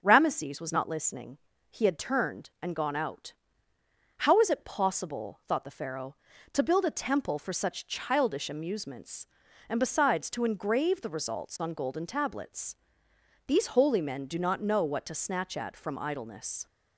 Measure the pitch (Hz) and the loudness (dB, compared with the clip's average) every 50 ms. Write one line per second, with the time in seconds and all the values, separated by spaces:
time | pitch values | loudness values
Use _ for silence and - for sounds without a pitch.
0 | - 196 214 269 311 311 - - 156 139 143 - 165 156 160 170 107 - 160 156 | 10 10 10 10 8 6 0 -2 -6 -6 -6 -6 -6 0 0 0 0 0 -4 -2
1 | - - - 131 113 120 131 _ _ _ _ _ _ _ - - 226 196 165 - | -2 -4 -6 -6 -12 -12 -16 _ _ _ _ _ _ _ -2 2 2 2 2 2
2 | - - 262 262 196 143 98 101 - - _ _ - 180 170 - 151 147 143 151 | -4 -2 0 2 2 0 -2 -6 -12 -16 _ _ -8 -6 -2 -2 -2 -2 0 -2
3 | 160 135 - _ - - - _ _ _ _ _ _ _ _ _ _ _ _ _ | -4 -4 -6 _ -16 -20 -20 _ _ _ _ _ _ _ _ _ _ _ _ _
4 | _ _ _ - - 277 349 427 453 370 302 - _ - - - 196 190 - - | _ _ _ 0 6 6 8 8 8 4 2 -2 _ -12 -2 2 2 2 2 -2
5 | 190 156 147 113 107 101 - _ _ _ 175 143 _ 143 - - 151 131 131 131 | -6 -6 -6 -6 -6 -8 -10 _ _ _ -2 -2 _ -8 -10 -8 -8 -6 -6 -8
6 | 131 135 - _ _ _ - - - - - - 247 311 349 392 392 320 - - | -8 -10 -12 _ _ _ -20 -20 -20 -2 0 0 4 4 4 4 4 2 -2 -4
7 | - 226 269 285 - - 147 151 - - 180 - - 180 - - - _ - - | -2 0 0 0 0 0 -4 -4 -4 -6 -4 -2 -2 -4 -4 -6 -10 _ -8 -8
8 | - - 254 294 277 208 131 143 - - 147 151 160 170 208 214 - 143 131 113 | -2 0 2 2 2 2 0 -4 -6 -6 -6 -6 -4 -4 -4 -6 -6 -10 -12 -12
9 | - - - - - _ _ _ _ _ - - - - 226 233 254 - - - | -14 -14 -14 -14 -16 _ _ _ _ _ -20 -20 -10 -4 -2 0 0 0 2 2
10 | 294 262 196 160 - - - 240 240 226 214 185 - 202 226 262 302 349 370 349 | 4 4 2 0 -2 -6 -4 -2 0 0 -2 -2 -2 0 0 2 2 2 0 -2
11 | - 202 151 156 - - 113 92 - - - - 170 165 165 151 139 131 135 156 | -4 -6 -6 -4 -4 -4 -6 -6 -8 -10 -6 -6 -6 -6 -4 -4 -4 -4 -4 -6
12 | 170 - - 285 294 247 - 104 - - _ - - - - _ _ _ _ _ | -8 -4 -4 -2 -2 -2 -4 -8 -12 -10 _ -12 -12 -12 -14 _ _ _ _ _
13 | _ _ _ _ _ _ _ _ _ - 269 381 427 - - 247 269 302 247 190 | _ _ _ _ _ _ _ _ _ 2 2 2 2 4 4 4 6 6 4 2
14 | 156 143 131 139 139 135 170 170 175 180 190 - 208 202 214 214 175 143 143 131 | 0 -2 -4 -6 -6 -4 -4 -2 0 0 0 0 0 0 2 2 2 0 -2 -4
15 | - - 156 - - - 190 180 185 - - 147 117 95 - - - 165 139 - | -4 -6 -10 -8 -6 -4 -4 -4 -4 -4 -6 -6 -6 -8 -10 -8 -8 -8 -6 -4
16 | 113 151 147 139 117 113 104 - - - - - - _ _ _ _ _ _ | -4 -4 -4 -6 -8 -10 -12 -12 -12 -12 -10 -12 -12 _ _ _ _ _ _